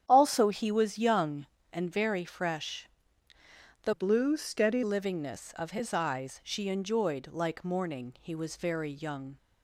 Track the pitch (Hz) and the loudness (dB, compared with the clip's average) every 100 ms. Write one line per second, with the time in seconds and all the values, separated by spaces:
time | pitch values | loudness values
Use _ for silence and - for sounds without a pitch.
0 | - 262 285 - 208 196 220 214 220 208 | 8 8 8 4 2 2 0 2 2 2
1 | 233 214 156 147 143 _ _ 170 175 202 | 2 4 2 -2 -10 _ _ -4 -2 0
2 | 220 190 170 - 175 156 - - - _ | 0 -2 -4 -4 -4 -4 -8 -10 -14 _
3 | _ _ _ - - - - _ - 208 | _ _ _ -20 -20 -20 -20 _ -4 -2
4 | 190 226 269 302 - - 214 247 220 202 | 4 4 4 0 -4 2 2 2 0 0
5 | 196 180 143 - - - 165 208 233 180 | 0 -2 -4 -8 -12 -8 -6 -6 -2 0
6 | 160 131 131 - - - 196 190 190 226 | 0 -2 -6 -12 -10 -6 -2 -2 0 0
7 | 190 139 - 160 165 156 180 180 180 135 | 0 -2 -8 -4 -2 -2 -4 -2 -2 -6
8 | 123 - - 160 160 - 175 165 151 143 | -10 -12 -10 -6 -6 -4 -2 -2 -4 -6
9 | 156 139 135 139 _ _ | -6 -6 -10 -14 _ _